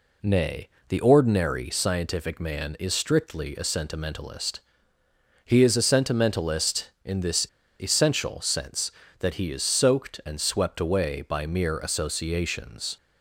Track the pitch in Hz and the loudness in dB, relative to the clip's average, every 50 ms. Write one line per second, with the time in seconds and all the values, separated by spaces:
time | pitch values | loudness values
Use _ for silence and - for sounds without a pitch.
0 | _ _ _ _ - 101 101 90 78 71 69 - - _ _ _ _ _ 92 - | _ _ _ _ 0 2 2 2 2 0 -4 -10 -12 _ _ _ _ _ -2 2
1 | - 120 135 147 135 117 104 95 87 76 64 62 60 60 - - - 101 90 87 | 8 8 8 8 8 6 4 2 2 0 -2 -4 -6 -6 -4 -2 0 0 0 0
2 | 85 - - 85 - - 80 - 85 80 73 71 76 76 78 - 90 92 - - | -2 -2 -4 -4 -4 -6 -6 -6 -6 -6 -4 -4 -6 -8 -8 -6 -4 -2 -2 -2
3 | - - 151 160 - - - 80 73 73 71 - - - - - 80 76 - 78 | 0 2 2 2 2 0 -8 -8 -8 -8 -8 -6 -6 -4 -4 -4 -4 -4 -6 -6
4 | 78 78 78 - 73 - - - - - - - _ _ _ _ _ _ _ _ | -6 -6 -8 -8 -12 -12 -12 -8 -8 -8 -8 -10 _ _ _ _ _ _ _ _
5 | _ _ _ _ _ _ _ _ _ - 120 123 127 123 107 120 113 - 139 135 | _ _ _ _ _ _ _ _ _ 4 6 6 6 6 6 2 2 4 4 2
6 | 135 - 123 113 113 113 110 - 82 80 78 78 - - - - - - _ _ | 2 2 2 2 2 2 2 0 -2 -2 -2 0 -2 -2 -2 -4 -8 -10 _ _
7 | _ - 95 95 90 87 82 - - - _ _ _ _ _ _ 92 - - - | _ -4 -4 -2 -2 0 0 -2 -4 -4 _ _ _ _ _ _ -4 -2 2 4
8 | 147 156 139 - - - - - - - - - - - - - - - _ - | 4 2 2 0 -4 -4 -8 -6 -4 -4 -4 -4 -6 -8 -8 -6 -6 -6 _ -14
9 | - - _ _ - 90 - - 95 80 67 69 - - - - - 127 131 139 | -20 -20 _ _ -2 -2 -2 -2 -4 -4 -4 -4 -4 -2 0 4 4 4 4 4
10 | - - - - _ - 76 76 - - - 104 92 - _ - 87 80 92 95 | -2 -8 -18 -14 _ -10 -8 -4 -4 -2 0 0 0 0 _ -4 -2 0 2 0
11 | 87 73 69 71 73 _ 82 73 76 78 85 92 90 80 78 65 - - - - | 0 0 -4 -6 -6 _ -4 -4 -2 -2 -2 0 0 0 -2 -4 -4 -6 -4 -4
12 | 78 76 - - 82 80 85 87 87 - - - - 62 60 55 - - - _ | -4 -4 -4 -6 -4 -2 -2 -2 -2 -2 -4 -8 -10 -14 -14 -10 -10 -10 -10 _
13 | _ _ _ _ | _ _ _ _